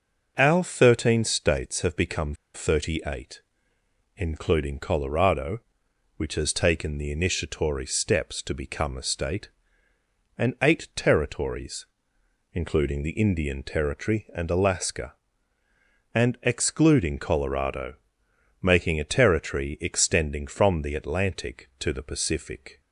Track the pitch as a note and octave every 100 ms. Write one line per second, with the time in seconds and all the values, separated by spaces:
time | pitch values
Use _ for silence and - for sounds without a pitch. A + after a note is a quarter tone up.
0 | _ _ _ - C#3 F3 F3 - B2+ A#2
1 | A#2+ A2+ A2 - - C#2 - - F2+ -
2 | E2+ - D2 D2 _ - - D#2 - -
3 | - C2+ - - _ _ _ _ _ _
4 | _ - E2 D#2 - E2 C#2+ C#2 - E2
5 | C2+ D#2 F#2+ D#2 C#2 G#2+ _ _ _ _
6 | _ _ D2+ - D2+ - F2+ E2 D#2+ D2
7 | D2 D2 F2+ - - - D#2 C#2 C2 -
8 | - G2 - - - C2+ C2+ - D2 C2
9 | - - C#2 F#2+ - _ _ _ _ _
10 | _ _ _ - A#2+ - C#3 E3 - -
11 | D#3+ G2+ C#2+ - C2+ B1+ B1+ - - _
12 | _ _ _ _ _ F2+ D#2+ D#2+ C#2 C#2+
13 | D2+ - G#2+ E2+ C#2+ C#2 - D#2+ D2 C#2+
14 | - A2 - - E2+ F2 G2 F2 - -
15 | B1 _ _ _ _ _ _ _ _ _
16 | _ A#2 A#2+ - B2 - - - D#3 D3
17 | E2 C#2+ - D#2 C#2 C2+ C2+ C2+ B1+ -
18 | _ _ _ _ _ _ F#2 F2+ - D#2
19 | C#2+ - A#2 D#2+ - D2 C#2 D2 F2 -
20 | - F2+ D2+ D2 D2 - G2+ E2+ D2 D2
21 | C#2+ E2 G2 - A#1 - - _ - C#2
22 | - E2 - D#2 - A#1 - - _